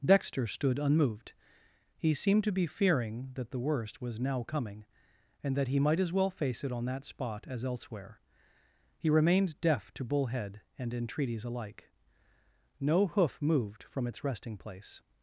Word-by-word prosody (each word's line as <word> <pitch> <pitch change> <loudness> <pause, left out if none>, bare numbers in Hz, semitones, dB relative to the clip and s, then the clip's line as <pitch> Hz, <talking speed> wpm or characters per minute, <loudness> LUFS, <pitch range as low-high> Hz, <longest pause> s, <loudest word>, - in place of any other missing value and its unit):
Dexter 140 -8 +5
stood 130 +5 0
unmoved. 145 -6 +2 0.6
He 160 -1 +2
seemed 200 +7 +4
to 210 - +2
be 185 -2 +2
fearing 135 - +1
that 125 -3 -6
the 130 - -3
worst 125 -4 -2
was 120 -3 -5
now 130 0 0
coming, 110 -6 -5 0.6
and 135 -1 0
that 140 -1 +1
he 140 +2 +2
might 150 +4 +4
as 185 -3 +1
well 190 +1 +3
face 140 - -2
it 135 - -2
on 120 -1 -3
that 130 +2 -4
spot 115 -7 -6
as 125 -1 -5
elsewhere. 115 -5 -7 0.8
He 160 - +1
remained 170 +2 +4
deaf 155 - +1
to 135 - -5
bullhead 120 -6 -2 0.2
and 120 -1 -4
entreaties 120 -1 -3
alike. 120 -4 -7 0.9
No 170 +8 +4
hoof 175 -7 +1
moved 130 -9 +1
from 130 -3 -4
its 120 +3 -7
resting 115 -5 -3
place. 95 0 -12
130 Hz, 165 wpm, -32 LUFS, 120-155 Hz, 0.9 s, Dexter